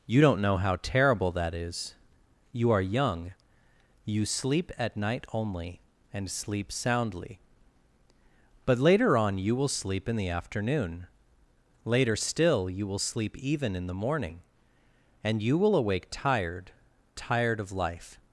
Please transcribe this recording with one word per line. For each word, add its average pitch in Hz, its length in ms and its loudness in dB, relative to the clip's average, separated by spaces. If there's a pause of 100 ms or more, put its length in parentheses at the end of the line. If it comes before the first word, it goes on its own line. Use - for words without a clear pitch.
You 120 160 6
don't 131 220 6
know 101 160 4
how 92 240 0
terrible 123 520 2
that 85 200 -2
is: 85 420 -8 (560)
you 117 200 2
are 101 100 6
young: 95 520 -2 (720)
you 107 200 0
sleep 143 520 -2
at 117 200 -4
night 110 360 -4
only, 92 480 -6 (320)
and 98 180 -6
sleep 104 400 -6
soundly. 113 720 -4 (1200)
But 123 140 4
later 180 380 6
on 104 200 2
you 101 180 0
will 139 120 0
sleep 95 420 -4
in 117 60 -2
the 98 140 -2
afternoon. 90 800 -4 (760)
Later 117 300 2
still 127 540 2
you 98 180 -4
will 98 120 -4
sleep 107 380 -4
even 135 380 -2
in 90 120 -4
the 90 60 -6
morning; 95 480 -4 (800)
and 110 180 0
you 120 160 2
will 208 180 4
awake 101 360 2
tired, 90 600 -2 (440)
tired 117 440 0
of 98 120 -8
life. 85 480 -6 (140)